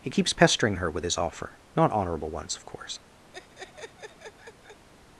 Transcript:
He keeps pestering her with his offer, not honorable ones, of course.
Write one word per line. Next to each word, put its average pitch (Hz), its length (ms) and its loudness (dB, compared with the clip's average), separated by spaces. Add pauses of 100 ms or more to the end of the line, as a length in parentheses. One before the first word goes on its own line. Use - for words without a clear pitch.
He - 80 -6
keeps - 260 2
pestering 117 440 6
her 87 140 0
with 80 140 -2
his 87 140 0
offer, - 400 -4 (180)
not 160 160 4
honorable 85 380 0
ones, 78 260 -6
of - 120 -12
course. - 340 -12 (2250)